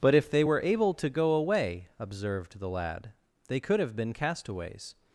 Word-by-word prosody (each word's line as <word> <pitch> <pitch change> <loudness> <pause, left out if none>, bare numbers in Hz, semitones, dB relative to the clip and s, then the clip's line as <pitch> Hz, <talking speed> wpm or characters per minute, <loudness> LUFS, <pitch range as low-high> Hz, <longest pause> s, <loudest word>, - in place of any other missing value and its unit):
"But 135 +2 +7
if 150 0 +5
they 150 +1 +5
were 150 0 +4
able 205 +1 +3
to 155 -2 -2
go 160 +3 +2
away," 155 - +1
observed 100 -3 -7
the 95 -2 -6
lad, 90 +4 -6 0.4
"they 130 +1 -1
could 205 +9 +1
have 120 - -2
been 115 0 -3
castaways." 115 - -6
130 Hz, 185 wpm, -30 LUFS, 100-155 Hz, 0.4 s, But